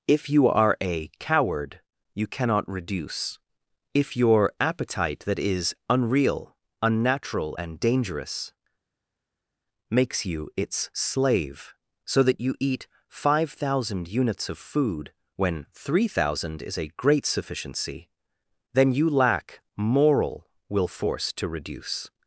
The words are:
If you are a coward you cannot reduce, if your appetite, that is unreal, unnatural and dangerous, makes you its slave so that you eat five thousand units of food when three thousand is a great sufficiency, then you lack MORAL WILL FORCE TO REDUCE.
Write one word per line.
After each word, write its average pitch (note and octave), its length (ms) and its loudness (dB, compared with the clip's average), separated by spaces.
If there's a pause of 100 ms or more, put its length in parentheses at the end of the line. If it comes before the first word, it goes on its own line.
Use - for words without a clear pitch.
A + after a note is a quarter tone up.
If D3 220 2
you C#3+ 180 6
are A2 340 4
a E2+ 380 -4
coward F2 640 -2 (320)
you G#2 140 -2
cannot A#2 400 0
reduce, F2+ 720 -6 (540)
if C#3+ 240 0
your A2+ 420 6
appetite, G2+ 640 -2
that G2+ 180 -2
is F2+ 360 -2 (140)
unreal, B2 680 2 (240)
unnatural A2+ 760 0
and E2 220 -8
dangerous, A2 760 -2 (1400)
makes B2+ 360 0
you D#2+ 300 -4
its - 380 -6
slave G2+ 800 -2 (320)
so - 160 2
that B2+ 200 2
you B2+ 180 -2
eat C3+ 280 -2 (200)
five D3+ 440 0
thousand A#2 560 -2
units A#2 420 -2
of E2 80 -8
food G2 560 -4 (220)
when E2+ 380 -2
three G3 360 0
thousand D#2 520 -2
is - 160 -8
a D#2+ 200 -6
great C#3+ 280 2
sufficiency, - 840 -6 (640)
then C3+ 180 4
you D3 180 2
lack B2+ 520 0 (140)
MORAL A#2+ 720 2 (220)
WILL F#2+ 180 2
FORCE - 460 -4
TO - 140 -6
REDUCE. D#2 640 -10 (160)